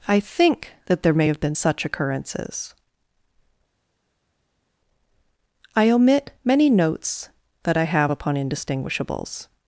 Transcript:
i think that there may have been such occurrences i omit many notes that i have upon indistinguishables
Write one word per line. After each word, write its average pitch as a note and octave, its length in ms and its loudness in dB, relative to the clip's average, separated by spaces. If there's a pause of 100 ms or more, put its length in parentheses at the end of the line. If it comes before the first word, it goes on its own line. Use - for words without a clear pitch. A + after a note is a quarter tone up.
i G3+ 120 2
think - 520 0 (160)
that F3+ 160 0
there E3 100 4
may D#3 160 2
have D#3 140 -2
been D3+ 160 -2
such - 300 -2
occurrences - 880 -8 (3000)
i A3 140 4
omit B3+ 420 4 (140)
many C#4+ 240 4
notes E3+ 600 0 (340)
that D#3+ 140 0
i D#3+ 60 2
have D3+ 280 0
upon D3 280 -4
indistinguishables - 1120 -6 (180)